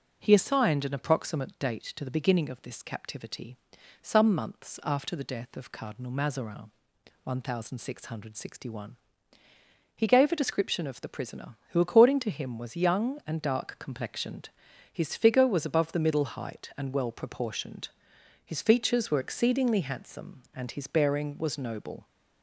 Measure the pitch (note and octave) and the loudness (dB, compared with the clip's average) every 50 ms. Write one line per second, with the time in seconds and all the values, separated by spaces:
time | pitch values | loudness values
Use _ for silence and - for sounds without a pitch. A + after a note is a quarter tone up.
0 | _ _ _ _ - - G#3 F#3+ - - C#4 C#4 A#3+ F3+ D3+ C#3+ C#3 C3+ C#3 C3+ | _ _ _ _ 6 6 6 6 6 2 2 2 4 4 4 2 0 -2 -4 -6
1 | - - D#3+ - - - - C#3+ C3 - - _ - B2+ A#2 - - - - - | 2 2 2 2 2 -4 -4 -4 -4 -6 -6 _ -4 -4 -4 -6 -10 -14 -10 -8
2 | C#3+ C3 B2 D#3 - G3 F#3 F3 D3+ C#3 C3+ _ - B2 - - - - C#3+ - | -8 -4 -4 0 2 4 4 4 2 -2 -6 _ -12 -14 -12 -12 -10 -10 -10 -10
3 | - - - B2+ - A2 - - B2 A#2 B2 _ _ _ - _ - - - _ | -10 -10 -12 -12 -12 -12 -12 -12 -12 -14 -14 _ _ _ -20 _ -20 -20 -20 _
4 | _ - - G#3+ A3 A3+ G3 C#3+ A2+ - - _ - - - - - D3+ C#3+ C#3+ | _ 2 4 6 6 6 4 2 0 -4 -8 _ -16 -14 -14 -8 -4 -2 -2 -2
5 | - - - D3 C3+ - B2+ A#2 A#2+ _ - - B2+ - - - A2+ G#2+ G#2 - | -2 -6 -6 -6 -6 -6 -6 -8 -8 _ -12 -12 -12 -12 -12 -10 -10 -10 -10 -10
6 | B2+ B2 B2+ C#3 C#3+ D3 C3 C#3 A#2+ G#2+ G2+ G#2+ A2 G#2 _ _ _ _ _ _ | -8 -6 -4 -2 -2 -2 -2 -4 -6 -8 -10 -12 -16 -18 _ _ _ _ _ _
7 | _ - _ _ _ - B2+ B2+ - - B2 A#2 A2+ - C3 A#2 - - - - | _ -20 _ _ _ -6 -6 -4 -4 -4 -6 -6 -6 -8 -10 -8 -8 -8 -10 -10
8 | - - A#2 G#2+ G2+ A2 A2 - - - - - - A#2+ A2 G#2+ G2+ A2 A#2+ _ | -10 -10 -10 -10 -10 -12 -12 -12 -12 -12 -12 -10 -12 -10 -10 -10 -12 -12 -16 _
9 | _ _ _ _ _ _ _ _ _ _ - _ _ _ _ _ _ _ _ _ | _ _ _ _ _ _ _ _ _ _ -20 _ _ _ _ _ _ _ _ _
10 | A3 G#3 B3 B3 C#4+ D4 E4 - C4+ - - - G3 - - - E3 C#3 B2+ - | 2 6 6 6 6 4 2 -2 -2 -2 0 -2 -2 -2 -2 -4 -4 -6 -6 -8
11 | - D3+ - - B2+ - - C3 A#2+ B2 A#2 _ _ _ - E3+ F3 - - A3+ | -12 -10 -8 -8 -8 -8 -8 -12 -12 -14 -16 _ _ _ 2 2 2 8 10 10
12 | A#3 B3+ C#4+ C#4 - A3 D3 - C#3 B2+ A#2+ A2+ A#2+ A2+ - E3 F3 F3 F3+ G3+ | 10 10 8 2 0 -2 -4 -4 -6 -6 -6 -8 -8 -8 -4 0 2 2 2 2
13 | A3+ B3 C#4 D4 _ - D#3+ D#3+ - D3 C3 C3 - - - _ - - B2 - | 0 -2 -4 -6 _ -4 -4 -2 0 -2 -2 -2 -4 -8 -14 _ -10 -10 -6 -6
14 | B2 - - - - A#2 A2+ - - - _ _ _ - - - - _ _ - | -8 -8 -6 -10 -8 -8 -10 -12 -14 -18 _ _ _ -20 -20 -20 -20 _ _ -4
15 | E3 - - - - A3+ A3 C4 C4 C4 G#3+ E3 - D3+ C#3 D#3+ E3 - - E3+ | -4 -4 -2 6 6 6 8 8 4 6 4 0 0 2 2 2 2 2 0 2
16 | D#3 D#3+ D3 D3 C#3+ B2+ - A2+ A2 G#2+ - - - - - - C#3 C3+ C3 C#3 | 2 2 2 2 0 0 -4 -8 -8 -10 -10 -12 -18 -14 -8 -6 -6 -2 -2 -2
17 | B2+ A#2+ - - - B2+ - - B2 A2+ - - - - - - - - _ _ | -2 -2 -4 -6 -10 -10 -6 -6 -6 -4 -4 -8 -10 -10 -12 -12 -14 -14 _ _
18 | _ _ _ - - - _ _ _ _ D#3+ - - - A#3 B3 - - B3 A#3+ | _ _ _ -20 -20 -20 _ _ _ _ -10 -2 4 6 6 6 4 0 0 0
19 | - - D3+ C3+ A#2+ - - - A#3 B3 B3 C4+ C4 B3 A3+ G3+ C#3+ B2+ C3+ - | 0 0 -2 -2 -2 -4 -2 0 2 2 2 2 2 2 2 0 0 -2 -8 -8
20 | - - - - G#2 G2 F#2+ - _ _ - C3 B2 B2 - D3 C3+ - - D#3 | -10 -12 -12 -12 -12 -12 -16 -18 _ _ -10 -10 -8 -6 -8 -8 -10 0 2 2
21 | D3 C#3+ C#3+ D3 D3 D3 C#3+ - D#3+ D3+ - - C3 A#2+ A2+ G#2+ - - E2+ - | 2 4 2 0 -2 -6 -6 -4 -4 -4 -4 -4 -6 -6 -6 -6 -8 -10 -12 -12
22 | - _ _ _ _ _ _ _ | -14 _ _ _ _ _ _ _